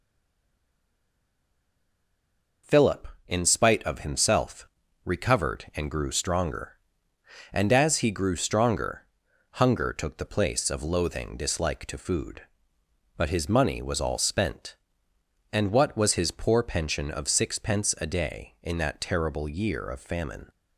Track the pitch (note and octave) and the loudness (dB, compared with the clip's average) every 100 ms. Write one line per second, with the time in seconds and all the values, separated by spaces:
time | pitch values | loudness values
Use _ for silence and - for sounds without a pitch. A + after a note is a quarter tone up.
0 | _ _ _ _ _ _ _ _ _ _ | _ _ _ _ _ _ _ _ _ _
1 | _ _ _ _ _ _ _ _ _ _ | _ _ _ _ _ _ _ _ _ _
2 | _ _ _ _ _ _ _ D3 A#2+ - | _ _ _ _ _ _ _ 6 6 4
3 | - - - F2+ E2+ - A#2 A2 - D#2+ | -8 -18 -4 0 2 4 6 4 0 -4
4 | D2+ C#2 - F2+ B1 - - _ _ _ | -6 -2 2 2 0 -10 -20 _ _ _
5 | - F2 A2 B2 C#2+ G1+ - - D2 D#2 | -6 -4 2 2 2 -4 -10 -8 -4 -2
6 | C#2 - - F2 F2 G#1 - _ _ _ | -2 -2 0 0 0 -4 -10 _ _ _
7 | _ _ _ - - - G2+ B2+ D#3 - | _ _ _ -20 -8 -2 4 4 4 2
8 | A#2 F#2 F#2+ F2 - G#2+ A#2+ F2+ G1+ - | 0 0 0 0 0 2 2 2 -4 -8
9 | _ _ _ _ _ - B2+ A2 B1+ - | _ _ _ _ _ 2 2 4 0 -4
10 | D2+ - - - F2+ A#1+ - C2+ D2+ F2+ | -6 -6 -6 0 0 0 -4 -4 -2 0
11 | E2+ C2 G#1 B1 C#2 - D#2+ C2+ - - | 0 -2 -10 -6 -4 -2 -2 -2 -10 -10
12 | - F2 A1 - - _ _ _ _ _ | -2 -2 -2 -12 -20 _ _ _ _ _
13 | _ - D#2 F2+ D2 A#2 A#2+ A#1+ C2 C#2+ | _ -4 0 0 2 2 2 -2 -4 -2
14 | C2 B1 - - F2 - - - _ _ | -2 -2 -2 0 -2 -4 -18 -20 _ _
15 | _ _ _ _ _ G#2+ G2+ A#2 D3 A2+ | _ _ _ _ _ 0 2 4 2 2
16 | G#2+ - E2 - - A#2 - F2+ D2+ - | 2 2 -2 -2 2 2 2 -4 -2 -4
17 | D2 - D2+ - - - - G2+ G2+ - | -4 -4 -2 0 0 -4 -2 0 0 -2
18 | E2 F2+ D2+ G#1+ - _ E2 E2+ D2 - | -2 -2 -2 -6 -14 _ -6 -2 -2 -4
19 | - F2+ D#2+ D2 D2+ D#2+ G#2+ C2+ G1+ C2 | -2 0 0 -2 -6 -2 -2 -2 -6 -10
20 | - E2+ D2+ G1+ - _ _ | -6 -6 -4 -8 -16 _ _